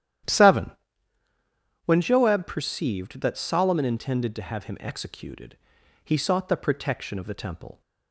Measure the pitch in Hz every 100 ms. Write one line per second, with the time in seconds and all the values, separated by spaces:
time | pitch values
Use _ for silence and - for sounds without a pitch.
0 | _ _ - - 202 127 - - _ _
1 | _ _ _ _ _ _ _ _ - 170
2 | 170 254 233 208 175 - - - 151 95
3 | 95 135 135 - - 165 185 170 131 117
4 | - 127 120 104 90 107 - 98 - -
5 | - - 73 65 60 - _ _ _ _
6 | _ 151 - 185 185 175 - 139 - 131
7 | - 95 98 104 98 85 - - _ _
8 | _